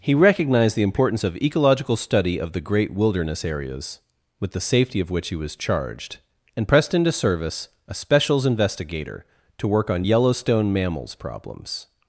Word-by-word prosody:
He 140 Hz, -2 st, +2 dB
recognized 140 Hz, -, +5 dB
the 110 Hz, -, 0 dB
importance 110 Hz, +2 st, +1 dB
of 90 Hz, -4 st, -2 dB
ecological 140 Hz, -, +2 dB
study 90 Hz, -5 st, 0 dB
of 80 Hz, 0 st, -7 dB
the -, -, -4 dB
great 105 Hz, 0 st, -1 dB
wilderness 90 Hz, -5 st, -1 dB
areas, 70 Hz, -4 st, -7 dB, 0.4 s
with 100 Hz, -, -5 dB
the 95 Hz, -, -6 dB
safety 125 Hz, +3 st, +1 dB
of 90 Hz, -1 st, -4 dB
which 85 Hz, -1 st, -3 dB
he 95 Hz, -, -6 dB
was 80 Hz, -1 st, -8 dB
charged, -, -, -5 dB, 0.4 s
and 110 Hz, -, -2 dB
pressed 150 Hz, +4 st, +4 dB
into 170 Hz, -1 st, +3 dB
service 80 Hz, -, -2 dB, 0.2 s
a -, -, -10 dB
specials 145 Hz, -1 st, +2 dB
investigator 95 Hz, -, -3 dB, 0.3 s
to -, -, -2 dB
work 105 Hz, +1 st, +1 dB
on 90 Hz, +1 st, -2 dB
Yellowstone 115 Hz, -1 st, +2 dB
mammals 90 Hz, -5 st, -3 dB
problems. -, -, -10 dB
105 Hz, 165 wpm, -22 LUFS, 90-130 Hz, 0.4 s, recognized